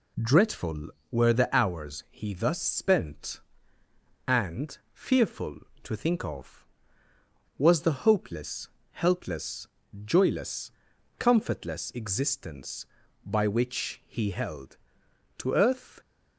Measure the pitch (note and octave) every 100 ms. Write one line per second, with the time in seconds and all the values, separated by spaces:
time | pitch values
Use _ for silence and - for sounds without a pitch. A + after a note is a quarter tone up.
0 | _ - A2+ D3 A3 - E2+ D#2 D#2 _
1 | _ A#2 A#2 A#2 B2 C3+ G#2 E2+ D2 C#2+
2 | _ - G#2 F2+ A#2 F3 - - - F3
3 | D#2 - - - _ _ _ _ _ _
4 | _ _ - B2+ F#2+ F2+ D3 - _ _
5 | - C4 A3 - E2 D2 - - - A2
6 | E3 F3 E2+ C#2 - - _ _ _ _
7 | _ _ _ _ _ - D3 E3+ E3 C#3+
8 | A3 G#3+ - D#2+ D2 - - _ _ -
9 | F3 F3+ - D#2+ - - - _ _ G2+
10 | G#2 E3+ F#3+ E2 C2 - - _ _ _
11 | _ _ A#3+ A#3 - A2 F2 D#2 - B2
12 | G#2+ G2 C#3 - E2+ C#2+ B1+ - - _
13 | _ _ - G#2 G#2 G#2+ B2+ - - -
14 | _ - G2+ F#2 G#2+ D2 C2+ - _ _
15 | _ _ _ - C3 C#3+ A3 B3+ - -
16 | _ _ _